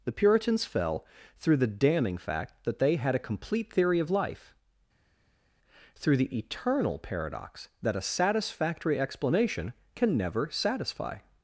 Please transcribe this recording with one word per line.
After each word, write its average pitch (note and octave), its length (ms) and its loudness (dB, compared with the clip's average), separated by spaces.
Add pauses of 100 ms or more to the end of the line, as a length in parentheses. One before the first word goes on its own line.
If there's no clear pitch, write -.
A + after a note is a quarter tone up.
The - 80 -2
Puritans A3 540 4
fell, E2 400 -2 (320)
through D#3+ 200 4
the B2+ 100 4
damning A2+ 500 2
fact - 460 -6
that A2+ 160 -4
they D3 160 4
had C3 200 0
a - 140 -4
complete G#3+ 420 -4
theory F3+ 280 2
of D#3 100 -2
life, - 460 -4 (1400)
through D3 200 4
the C3 200 0
eternal B3 640 -2
paradox - 720 -8 (140)
that G#2 140 0
a F#2 60 -4
satisfactory E3+ 1000 -2
explanation C3+ 720 0 (220)
can G#3+ 220 2
never A2 340 0
satisfy. - 680 -4 (260)